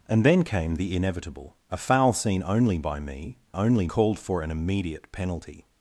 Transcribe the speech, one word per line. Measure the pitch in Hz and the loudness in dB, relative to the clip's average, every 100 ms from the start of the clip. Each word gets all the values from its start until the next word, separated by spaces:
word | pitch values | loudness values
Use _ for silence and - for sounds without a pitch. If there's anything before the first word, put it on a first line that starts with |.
| - | 2
"And | 110 | 4
then | 120 180 | 6 4
came | 165 98 80 | 2 -2 -2
the | 80 92 | -2 -2
inevitable, | 90 95 87 82 69 69 _ _ | 0 0 -2 -10 -14 -18 _ _
a | 90 | -10
foul | - 131 131 | 0 4 4
seen | 107 113 95 | 2 0 0
only | 87 107 120 87 | 0 2 2 2
by | 76 73 | -2 -6
me, | 71 67 80 - _ | -8 -10 -12 -14 _
only | 92 110 120 87 | -2 2 2 0
called | - 107 110 | 0 0 0
for | - 90 | -4 -4
an | 78 | -4
immediate | 80 85 98 87 76 - | -4 -2 -2 -4 -8 -14
penalty. | - 90 85 - 73 _ _ | -8 -6 -6 -10 -20 _ _